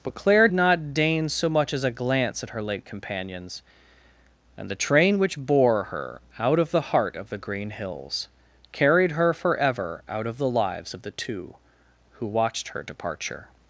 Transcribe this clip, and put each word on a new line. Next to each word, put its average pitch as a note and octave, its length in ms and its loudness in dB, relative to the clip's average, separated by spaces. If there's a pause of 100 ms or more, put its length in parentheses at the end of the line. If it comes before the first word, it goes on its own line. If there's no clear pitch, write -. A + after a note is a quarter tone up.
But C3 120 -6
Claire G#3+ 360 6
not F3+ 420 2
deign D#3 360 2
so - 180 -2
much D#3 260 2
as C3+ 100 -2
a C3 80 2
glance B2+ 520 0
at A2 60 -12
her A2+ 120 -6
late G#2 240 -4
companions, F#2+ 760 -10 (960)
and G#2 120 -10
the G2+ 60 -4
train F3 420 4
which F#3+ 200 0
bore B2+ 460 4
her C2 380 -8 (180)
out C3+ 200 2
of D#3+ 120 0
the E3 100 2
heart A#2 340 0
of F#2+ 140 -10
the G#2+ 80 -6
green G2+ 320 -6
hills, F2 580 -8 (440)
carried E3 400 4
her E3 220 2
forever A#2+ 760 -2
out G#2+ 160 -4
of A#2 120 -6
the C3+ 120 0
lives F#2+ 440 -2
of A2 100 -14
the G#2 80 -10
two - 420 -8 (600)
who - 120 -6
watched A2+ 440 -2
her - 120 -8
departure. - 680 -10 (200)